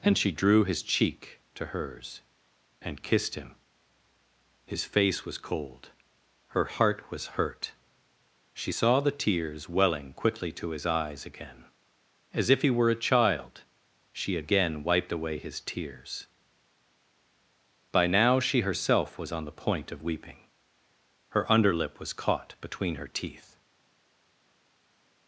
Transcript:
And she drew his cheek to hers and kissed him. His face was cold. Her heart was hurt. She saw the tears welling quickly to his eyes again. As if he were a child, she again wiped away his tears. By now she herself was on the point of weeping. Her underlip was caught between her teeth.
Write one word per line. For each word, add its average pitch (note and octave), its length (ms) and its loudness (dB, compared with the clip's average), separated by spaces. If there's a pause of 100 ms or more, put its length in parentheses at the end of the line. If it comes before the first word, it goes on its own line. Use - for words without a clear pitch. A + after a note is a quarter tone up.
And G2+ 140 4
she G2+ 140 2
drew G2+ 320 6
his F#2 180 0
cheek - 600 -2 (140)
to - 120 -6
hers C#2 540 -8 (600)
and D2+ 220 -8
kissed - 320 0
him. C2+ 200 -12 (1080)
His G2 180 -6
face G2+ 420 2
was E2 120 -8
cold. C#2 540 -8 (560)
Her F2 180 0
heart - 460 0
was - 160 -8 (100)
hurt. - 360 -4 (800)
She - 180 -6
saw A#2+ 320 2
the C#3+ 100 0
tears D#2+ 580 -2
welling E2 440 2
quickly F#2 400 -2
to E2+ 180 -6
his D#2 160 -6
eyes D#2 400 -2
again. - 380 -16 (680)
As A2 160 2
if C3 120 4
he C#3 80 4
were A#2+ 200 4
a A2+ 60 2
child, A2+ 680 2 (500)
she - 240 -4
again D#2+ 480 0
wiped F2 280 2
away D#2+ 260 -2
his D2+ 220 -10
tears. - 680 -10 (1700)
By F2+ 140 4
now A#2 340 4
she B2+ 200 0
herself G2 580 0
was D#2+ 140 -6
on D#2+ 140 -4
the D2+ 60 -10
point E2 400 -2
of D2+ 120 -10
weeping. D#2+ 360 -6 (920)
Her - 200 0
underlip F#2+ 500 2
was - 140 -8
caught - 460 -2
between F2 360 -4
her D2 120 -10
teeth. - 480 -10 (1700)